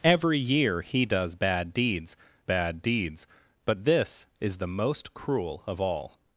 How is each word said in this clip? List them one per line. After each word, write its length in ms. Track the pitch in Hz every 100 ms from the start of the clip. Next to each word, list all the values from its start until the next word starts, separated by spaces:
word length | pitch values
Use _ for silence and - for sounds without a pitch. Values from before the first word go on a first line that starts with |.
Every 360 | 160 175 165 151
year 420 | 123 143 127 85
he 240 | - 127
does 300 | 117 95 87
bad 380 | 87 95 90 87
deeds 420 | 101 120 90 82 - - _
bad 400 | - 92 85 82
deeds, 440 | 113 120 85 78 - - _ _ -
but 180 | 101
this 420 | 113 165 110 - - _
is 160 | 107 92
the 100 | 92
most 460 | 92 117 151 -
cruel 500 | - - 131 85 73 -
of 140 | 92
all. 380 | 95 80 64 _ _